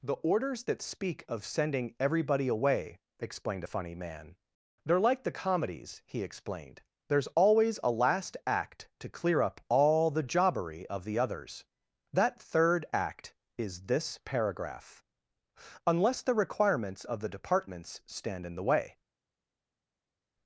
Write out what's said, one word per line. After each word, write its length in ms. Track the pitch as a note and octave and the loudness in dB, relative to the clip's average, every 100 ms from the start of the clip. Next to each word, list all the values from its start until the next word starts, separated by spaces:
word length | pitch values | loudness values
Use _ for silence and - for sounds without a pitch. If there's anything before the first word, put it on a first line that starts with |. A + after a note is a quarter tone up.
'The 100 | C3 C#3 | -4 -2
orders 400 | D#3+ G#3 C4+ B3 | 2 2 0 -4
that 180 | - C3+ | -2 -4
speak 420 | - - F#3+ - - | -4 -6 -6 -6 -6
of 180 | A2+ | -8
sending 500 | - - D3+ C3+ A#2+ - | -4 0 0 0 -4 0
everybody 480 | C#3 E3 D3 C#3 C3 | 0 2 2 0 2
away,' 500 | A2 C#3 A#2 D#2 - _ _ | 2 2 2 -2 -12 _ _
explained 440 | A2 - A2+ F#2+ | -10 -8 -6 -6
a 80 | E2 | -4
funny 260 | G2+ F2 | -6 -6
man, 420 | E2+ F2 D#2 D#2 F2 _ _ _ _ | -8 -10 -10 -16 -20 _ _ _ _
'they're 120 | - F3+ | 0 4
like 280 | A3 C4 | 4 2
the 60 | - | -4
comedies,' 720 | - F#3+ F3+ A2+ D#2 A1+ - _ | -4 -2 0 -2 -6 -12 -18 _
he 160 | A#2+ | -6
explained, 580 | F#2 - - F2+ C#2 - _ _ _ | -6 -8 -8 -8 -10 -20 _ _ _
'there's 180 | C#3+ C3 | 0 2
always 460 | - G3+ A3 A3+ G#3+ | 4 6 6 4 2
a 80 | B2 | -2
last 460 | A2+ B2+ F#3+ - - - | 2 2 2 -4 -8 -2
act 420 | G#2 E2+ - - _ | -2 -2 -12 -20 _
to 120 | - | -14
clear 320 | - E3+ D#3+ | -2 0 2
up 180 | G#2 - _ | 2 -2 _
all 420 | B2 D3 D#3+ E3 | 4 6 4 2
the 140 | D3 | 0
jobbery 640 | C3+ F3 F#3 B2 E2+ D#2+ F#2+ | 0 2 4 2 -4 -8 -6
of 160 | G2 | -6
the 160 | F#2+ G#2+ | -2 0
others. 460 | B2 E2+ C2 - _ _ _ _ _ | 0 -2 -8 -16 _ _ _ _ _
That 260 | D#3 A#3 - | 0 0 -2
third 460 | - D#3+ E3 F3 - | -2 2 2 2 0
act 420 | A2 E2+ - - _ _ - | -2 -2 -6 -20 _ _ -6
is 300 | G#2+ F2+ F#2+ | -6 -6 -2
this 300 | C3 - - | -2 -2 -12
paragraph, 800 | - C3 G#2 F2+ D#2+ B1+ - - _ _ _ _ _ _ - - | -6 -2 -2 -2 -8 -10 -16 -20 _ _ _ _ _ _ -20 -2
"Unless 360 | - E3+ G3+ C4 | 2 4 4 2
the 140 | - | 0
requirements 680 | A3+ G3 - G#3 C#3+ G2+ F#2+ | 0 0 2 2 2 -2 -6
of 160 | - A2+ | -6 -4
the 80 | G#2 | -4
Departments 720 | F#2+ - F#3 - F2+ E2+ - - | -6 0 0 0 -12 -12 -16 -14
stand 380 | - A2+ F#2 | -8 -6 -6
in 100 | F2 | -6
the 80 | F2 | -4
way."' 320 | G2+ D3 - _ _ _ _ _ _ _ _ _ _ _ _ _ _ _ | 2 2 0 _ _ _ _ _ _ _ _ _ _ _ _ _ _ _